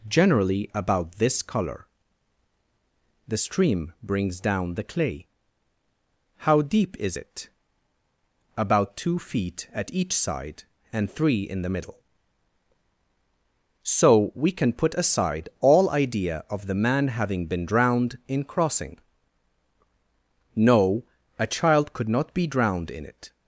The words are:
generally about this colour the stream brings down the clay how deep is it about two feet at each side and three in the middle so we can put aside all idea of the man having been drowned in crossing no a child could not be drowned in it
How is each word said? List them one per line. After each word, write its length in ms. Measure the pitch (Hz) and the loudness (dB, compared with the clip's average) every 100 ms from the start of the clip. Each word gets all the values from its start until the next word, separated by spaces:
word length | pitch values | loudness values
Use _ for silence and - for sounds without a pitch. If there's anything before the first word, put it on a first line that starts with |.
| 107 | 0
generally 600 | 156 190 127 95 98 104 | 4 4 4 2 -2 -4
about 420 | 107 98 95 85 | -6 0 -2 -2
this 260 | - 117 - | -2 0 0
colour 460 | - 113 82 58 - _ _ _ _ _ _ _ _ _ _ _ _ _ - | -4 -4 -4 -8 -18 _ _ _ _ _ _ _ _ _ _ _ _ _ -6
the 100 | 110 | -4
stream 560 | - - 185 92 80 _ | -2 0 2 0 -4 _
brings 380 | 101 98 98 90 | -4 -2 -2 -2
down 340 | 107 98 87 | -2 -2 -2
the 100 | 87 | -6
clay 440 | - 170 147 73 - _ _ _ _ _ _ _ _ _ _ _ | -6 -4 -4 -4 -16 _ _ _ _ _ _ _ _ _ _ _
how 260 | - 151 | 2 2
deep 340 | 143 214 90 - | 2 0 0 -2
is 200 | 101 | -6
it 340 | 85 - - - _ _ _ _ _ _ _ _ _ _ | -6 -10 -16 -16 _ _ _ _ _ _ _ _ _ _
about 420 | - 104 107 101 - | -6 2 2 2 -4
two 220 | 175 175 | -4 -4
feet 480 | - 123 90 - - | -4 -4 -4 -8 -10
at 200 | - 98 | -8 -6
each 200 | 185 185 | -4 -2
side 500 | - - 69 71 - _ _ _ | -2 -2 -4 -8 -14 _ _ _
and 180 | 113 101 | -2 -2
three 320 | - 156 110 | 0 0 2
in 180 | 98 95 | -2 -4
the 80 | 90 | -4
middle 320 | 92 - - _ _ _ _ _ _ _ _ _ _ _ _ _ _ _ _ _ _ | -4 -6 -20 _ _ _ _ _ _ _ _ _ _ _ _ _ _ _ _ _ _
so 480 | - - 160 110 101 | -4 4 6 6 4
we 160 | 120 160 | 0 -2
can 220 | - 127 | 2 -2
put 220 | - 160 | 2 -2
aside 540 | 180 175 - 87 78 82 _ | 0 0 0 0 -2 -10 _
all 300 | 131 160 190 | 6 6 4
idea 540 | 147 135 110 87 78 - | 0 -2 -2 -2 -4 -8
of 180 | 101 98 | -8 -4
the 80 | |
man 340 | 98 113 135 139 | 0 2 2 0
having 380 | 117 104 95 82 | -2 -2 -2 -2
been 180 | 90 | -4
drowned 520 | 87 110 123 123 123 123 - | 0 2 4 2 0 -4 -6
in 160 | 135 | -6
crossing 540 | 139 - 160 - 73 - _ _ _ _ _ _ _ _ _ _ _ _ _ _ _ | -4 -2 -2 -2 -8 -14 _ _ _ _ _ _ _ _ _ _ _ _ _ _ _
no 500 | 113 113 120 95 107 - _ _ - | 2 6 6 4 0 -6 _ _ -6
a 100 | - | -6
child 460 | - 165 151 147 | 0 4 4 2
could 160 | - 110 | -4 -2
not 240 | 120 156 | -2 -2
be 140 | - 170 | -4 -2
drowned 420 | 131 113 90 82 | 0 0 0 -6
in 160 | 71 | -10
it 260 | 73 - - _ | -12 -16 -20 _